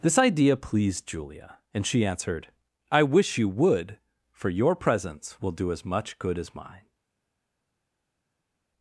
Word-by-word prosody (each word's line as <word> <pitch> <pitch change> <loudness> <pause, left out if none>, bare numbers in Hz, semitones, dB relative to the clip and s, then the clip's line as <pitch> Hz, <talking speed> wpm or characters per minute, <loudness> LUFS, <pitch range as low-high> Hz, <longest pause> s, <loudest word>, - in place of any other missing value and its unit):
This 165 +7 +3
idea 150 - +5
pleased 100 -4 -2
Julia, 75 -2 -12
and 100 -2 -3
she 115 +1 +2
answered, 90 -4 -5 0.4
"I 150 +1 +7
wish 150 +8 +3
you 115 -3 +2
would, 105 - +1 0.3
for - - -5
your 105 - +2
presence 95 - -3
will 95 - -3
do 90 +1 -4
as 85 -1 -7
much 105 +3 -5
good 90 -2 -3
as 85 - -10
mine." - - -18
100 Hz, 145 wpm, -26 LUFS, 90-135 Hz, 0.4 s, I